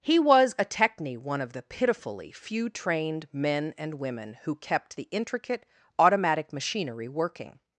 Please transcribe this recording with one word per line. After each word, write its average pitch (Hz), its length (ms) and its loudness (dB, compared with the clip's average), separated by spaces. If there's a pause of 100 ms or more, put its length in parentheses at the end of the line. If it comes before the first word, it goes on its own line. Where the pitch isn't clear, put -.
He 320 140 4
was 269 400 6
a 202 80 0
technie 151 520 -2
one 139 240 -4
of 120 120 -8
the 127 80 -10
pitifully 107 680 -2
few 226 380 -6
trained 160 640 -2
men 147 460 -2
and 156 180 -8
women 120 480 -8
who 151 120 -4
kept - 420 -4
the - 160 -12
intricate 233 540 -6 (320)
automatic 165 560 4
machinery 131 540 -6
working. 160 520 -6 (180)